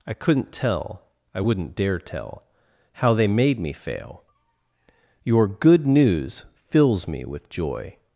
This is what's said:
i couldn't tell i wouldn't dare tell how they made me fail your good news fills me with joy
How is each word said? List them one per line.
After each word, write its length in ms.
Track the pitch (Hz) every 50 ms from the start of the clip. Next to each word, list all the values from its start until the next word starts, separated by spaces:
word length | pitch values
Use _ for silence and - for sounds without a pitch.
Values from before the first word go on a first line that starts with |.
| _
i 80 | - 110
couldn't 380 | _ - - 156 135 - -
tell 520 | - - - 123 95 76 - - - - _ _ _ _ _ _ _
i 80 | 95
wouldn't 360 | 98 113 113 92 85 64 -
dare 240 | - 98 98 95 85
tell 460 | - - - 69 53 - - - _ _ _ _ _ _ _ _ _ _
how 200 | _ - 131 123
they 140 | 113 107 110
made 320 | 101 101 117 127 143 135 110
me 140 | 87 76
fail 520 | 69 - - 71 58 50 - 62 - - _ _ _ _ _ _ _ _ _ _ _ _ _ _ _ _ _ _ _ _ _
your 220 | 120 113 113 110
good 420 | 98 98 - - 156 175 170 147
news 580 | 135 135 147 143 117 90 78 67 67 - - - - _
fills 520 | _ _ _ - 151 147 131 110 90 -
me 180 | - 76 64 64
with 240 | 67 71 76 _ _
joy 480 | - - 82 71 62 57 52 - - _ _ _ _